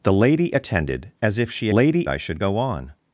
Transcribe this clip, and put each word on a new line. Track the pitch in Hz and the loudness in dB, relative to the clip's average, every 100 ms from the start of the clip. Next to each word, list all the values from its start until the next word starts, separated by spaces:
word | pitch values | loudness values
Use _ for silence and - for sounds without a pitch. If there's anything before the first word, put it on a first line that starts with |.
The | 101 | 4
lady | 98 120 156 170 | 4 4 2 0
attended | 139 - 95 71 64 - _ | -2 -2 -2 -2 -6 -10 _
as | 110 104 | -2 0
if | 117 | -4
she | - 110 | -2 2
lady | 107 143 165 110 | 4 4 2 -2
I | 69 | -4
should | - 82 | -6 -4
go | 98 101 | -2 -2
on. | 131 82 65 - _ | -4 -6 -10 -18 _